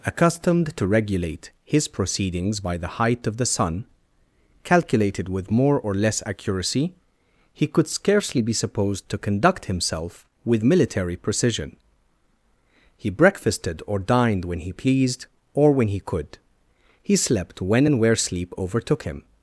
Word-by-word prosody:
Accustomed 170 -1 +1
to 100 - -1
regulate 95 -6 -1
his 150 0 +1
proceedings 95 0 -2
by 90 -3 -4
the 90 +1 -7
height 115 +4 -1
of 110 - -2
the 125 - -1
sun, 95 -1 0 0.8
calculated 110 - +2
with 95 +1 -6
more 135 +5 +4
or 105 -6 -4
less 105 +1 0
accuracy, 105 - -2 0.6
he 150 - 0
could 155 +1 +1
scarcely 200 - +1
be 115 +1 -1
supposed 100 -3 -2
to 105 - -4
conduct 105 - +1
himself 85 -3 -4 0.2
with 115 -1 +1
military 95 - +2
precision. 105 - -1 1.2
He - - -5
breakfasted - - +2
or 100 -1 -2
dined 110 -2 +2
when 90 0 -6
he 90 +1 -9
pleased 130 +3 0 0.3
or 145 +1 +6
when 125 -6 +2
he 100 -1 -4
could; - - -7 0.7
he 200 - +3
slept 120 - 0
when 110 +9 +4
and 145 -4 +4
where 115 0 +5
sleep 90 -4 -2
overtook 115 - -2
him. 70 -5 -9
110 Hz, 145 wpm, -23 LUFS, 95-130 Hz, 1.2 s, or